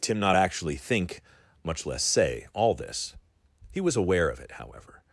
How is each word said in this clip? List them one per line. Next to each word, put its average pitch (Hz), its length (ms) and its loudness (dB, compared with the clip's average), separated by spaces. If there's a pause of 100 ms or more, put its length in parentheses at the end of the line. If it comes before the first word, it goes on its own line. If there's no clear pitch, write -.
Tim 110 180 -2
not 98 160 4
actually 92 440 2
think, 95 440 -2 (420)
much 80 220 -6
less 62 180 -4
say, 65 500 0
all 107 200 2
this. - 440 -8 (560)
He 190 80 -4
was 165 160 0
aware 90 340 4
of 60 80 -10
it, - 140 -18
however. - 600 -18